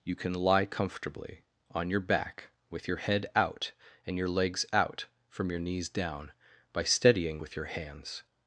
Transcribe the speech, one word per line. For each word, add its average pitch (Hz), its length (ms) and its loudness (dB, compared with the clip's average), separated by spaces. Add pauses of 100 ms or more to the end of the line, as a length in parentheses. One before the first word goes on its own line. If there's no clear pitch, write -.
You 90 120 -2
can 90 180 -4
lie 92 320 6
comfortably, - 760 -6 (300)
on 87 180 -2
your 98 100 2
back, - 500 -2 (200)
with 80 180 -8
your 90 100 -2
head 101 380 0
out, 92 360 0 (340)
and 92 120 -4
your 90 120 0
legs 92 440 0
out - 320 0 (240)
from 95 200 -2
your 85 100 -2
knees 87 300 -4
down, 76 420 -4 (420)
by 85 100 0
steadying 82 580 4
with - 160 -10
your 78 100 -4
hands. 76 560 -10 (240)